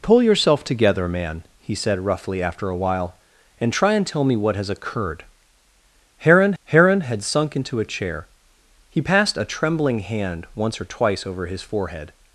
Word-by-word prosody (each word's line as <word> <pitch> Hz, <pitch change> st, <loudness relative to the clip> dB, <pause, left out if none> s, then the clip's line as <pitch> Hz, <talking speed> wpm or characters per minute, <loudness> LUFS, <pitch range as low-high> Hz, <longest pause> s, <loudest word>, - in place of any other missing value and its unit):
"Pull 235 Hz, +3 st, +6 dB
yourself 175 Hz, -, +4 dB
together, 100 Hz, -8 st, +1 dB
man," 85 Hz, -2 st, -6 dB
he -, -, -7 dB
said 100 Hz, -3 st, -1 dB
roughly 95 Hz, -1 st, -3 dB
after 90 Hz, +3 st, -4 dB
a 90 Hz, -, -4 dB
while, 90 Hz, -1 st, -3 dB, 0.4 s
"and 115 Hz, 0 st, 0 dB
try 195 Hz, -, +3 dB
and 210 Hz, -2 st, +2 dB
tell 150 Hz, -5 st, -2 dB
me 135 Hz, -2 st, +3 dB
what 105 Hz, -1 st, 0 dB
has 100 Hz, 0 st, -5 dB
occurred." 100 Hz, -, -6 dB, 0.9 s
Heron 185 Hz, +6 st, +7 dB
heron 185 Hz, +5 st, +6 dB
had 115 Hz, -, -5 dB
sunk 150 Hz, +8 st, 0 dB
into 130 Hz, -4 st, -3 dB
a -, -, -1 dB
chair. -, -, -7 dB, 0.6 s
He 160 Hz, -, -2 dB
passed 200 Hz, +7 st, +3 dB
a -, -, -2 dB
trembling 150 Hz, -7 st, -1 dB
hand 95 Hz, -4 st, -6 dB
once 110 Hz, +1 st, -4 dB
or -, -, -6 dB
twice 95 Hz, -2 st, -2 dB
over 95 Hz, -1 st, -7 dB
his 95 Hz, +1 st, -9 dB
forehead. 85 Hz, -7 st, -7 dB
110 Hz, 175 wpm, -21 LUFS, 95-155 Hz, 0.9 s, Heron